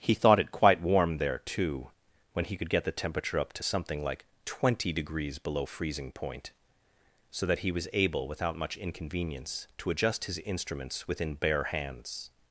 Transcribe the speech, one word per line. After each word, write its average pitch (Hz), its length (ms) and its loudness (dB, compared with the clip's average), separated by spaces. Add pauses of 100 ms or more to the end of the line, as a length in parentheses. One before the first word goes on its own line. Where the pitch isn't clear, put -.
He 110 140 4
thought 107 240 8
it 87 120 -2
quite 95 300 8
warm 85 380 4
there, 69 260 0
too, 71 460 -2 (420)
when 87 120 0
he 98 120 -6
could - 140 -4
get 87 140 2
the 82 60 0
temperature - 460 -4
up 73 160 -2
to - 100 -8
something 82 400 -2
like 69 220 -4 (220)
twenty 117 480 0
degrees 76 460 -4
below 73 260 -2
freezing 71 480 -6
point, 62 380 -10 (800)
so - 160 -2
that 87 120 4
he 92 120 0
was 85 200 -2
able 78 360 2
without 82 280 -4
much 80 200 -4
inconvenience 82 880 -6 (120)
to - 120 -4
adjust 110 360 0
his 90 140 -6
instruments 76 720 -6
within 80 260 -2
bare 76 300 0
hands. 69 680 -8 (200)